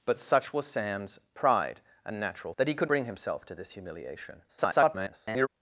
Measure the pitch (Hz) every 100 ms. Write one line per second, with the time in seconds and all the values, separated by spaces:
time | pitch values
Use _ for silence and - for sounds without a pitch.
0 | - 117 - 135 - 147 139 123 107 101
1 | 98 - _ - 143 110 69 - _ _
2 | - 107 101 - 82 - 135 151 156 143
3 | 120 98 - 76 - 92 87 101 90 82
4 | 64 73 - - _ - 95 - 135 95
5 | 98 - - 123 135 _